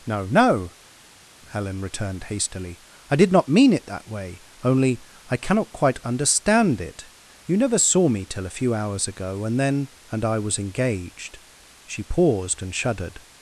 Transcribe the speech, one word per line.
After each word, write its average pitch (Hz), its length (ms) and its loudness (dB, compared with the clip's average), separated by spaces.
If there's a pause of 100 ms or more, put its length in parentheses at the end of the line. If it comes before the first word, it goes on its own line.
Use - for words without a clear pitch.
"No, 104 200 -4
no," 127 480 2 (760)
Helen 95 320 -6
returned 95 440 -8
hastily. 92 560 -8 (300)
"I 143 60 4
did 185 160 6
not 185 160 4
mean 226 240 6
it 143 140 0
that 98 200 -10
way 95 360 -12 (200)
only 131 400 2 (280)
I 127 60 0
cannot 196 360 -2
quite 135 320 0
understand 147 760 2
it. - 280 -12 (380)
You 170 100 0
never 233 220 2
saw 180 300 4
me 101 180 0
till 95 200 -8
a 87 40 -8
few 123 240 -2
hours 104 340 -4
ago, 98 360 -6
and 117 140 -2
then 139 320 -2 (200)
and 110 140 -4
I 113 140 0
was 104 200 -4
engaged" 101 800 -6 (460)
She - 180 -12
paused 107 640 0
and 92 120 -10
shuddered. 92 460 -6 (220)